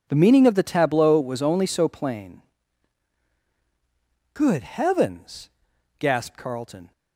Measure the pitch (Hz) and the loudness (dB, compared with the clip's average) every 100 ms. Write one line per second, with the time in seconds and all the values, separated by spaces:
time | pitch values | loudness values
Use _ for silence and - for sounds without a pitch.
0 | _ 143 190 269 262 190 175 175 156 156 | _ 2 4 6 4 2 -2 0 0 2
1 | 156 156 127 127 143 180 190 - 160 - | 4 2 0 -4 -2 -2 -2 -2 -2 -2
2 | 139 110 92 85 _ _ _ _ _ _ | -8 -8 -14 -20 _ _ _ _ _ _
3 | _ _ _ _ _ _ _ _ _ _ | _ _ _ _ _ _ _ _ _ _
4 | _ _ _ - 294 165 - - 330 370 | _ _ _ -2 0 0 -6 -4 -2 0
5 | 120 85 - - - _ _ _ _ _ | -2 -4 -20 -20 -20 _ _ _ _ _
6 | 147 123 - - 127 120 117 98 85 _ | -4 -4 -6 -14 -12 -12 -14 -18 -20 _
7 | _ | _